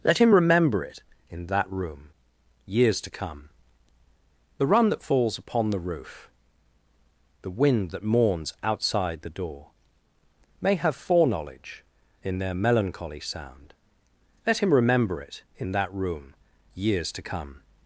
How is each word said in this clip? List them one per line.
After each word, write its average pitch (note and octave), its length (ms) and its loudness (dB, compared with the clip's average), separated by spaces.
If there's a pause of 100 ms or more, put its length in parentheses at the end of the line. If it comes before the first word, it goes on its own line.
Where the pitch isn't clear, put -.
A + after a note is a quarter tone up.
Let - 140 4
him A#3 160 8
remember E3+ 500 4
it C2+ 200 -14 (280)
in F2 180 -10
that G2 220 -2
room, D#2+ 400 -6 (540)
years G#2+ 380 2
to - 80 -14
come. D2+ 400 -12 (1080)
The C#3 100 0
run G#3+ 240 4
that - 120 -4
falls A#2+ 340 0
upon A2 340 -2
the G2+ 80 -2
roof: E2+ 520 -10 (1080)
the F#2+ 100 -10
wind A2 400 0
that F#2 140 -10
mourns G#2+ 500 2 (100)
outside F#2+ 600 -2
the - 100 -12
door: D2+ 360 -10 (920)
may F#3+ 140 2
have D#3 200 -2
foreknowledge F#2+ 880 0 (380)
in F#2 160 -4
their F#2+ 160 -4
melancholy F#2 680 -2
sound. C#2 520 -14 (720)
Let A3 140 0
him F3+ 160 2
remember A#2 480 2
it - 220 -18 (120)
in F#2+ 140 -8
that F#2+ 200 -2
room, E2+ 440 -6 (400)
years F#2+ 380 -2
to F#2 100 -12
come! C#2+ 400 -10 (220)